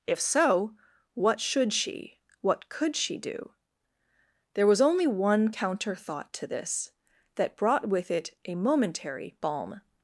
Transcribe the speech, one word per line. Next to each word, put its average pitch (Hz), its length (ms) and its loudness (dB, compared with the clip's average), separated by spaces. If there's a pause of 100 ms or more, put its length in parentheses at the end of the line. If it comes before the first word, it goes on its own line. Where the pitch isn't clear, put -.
If 165 120 -2
so, 220 540 2 (400)
what 220 260 2
should 254 340 0
she - 480 -6 (200)
what - 280 -2
could 302 260 -2
she - 220 -4
do? - 340 -8 (1040)
There 202 120 6
was 208 140 6
only 339 260 6
one 208 440 4
counter 196 440 -4
thought - 400 -10
to - 140 -10
this - 440 -8 (440)
that - 200 -2
brought 226 320 0
with 185 220 -2
it 165 260 -4 (100)
a 175 100 -8
momentary 180 880 -2
balm. 151 400 -6 (220)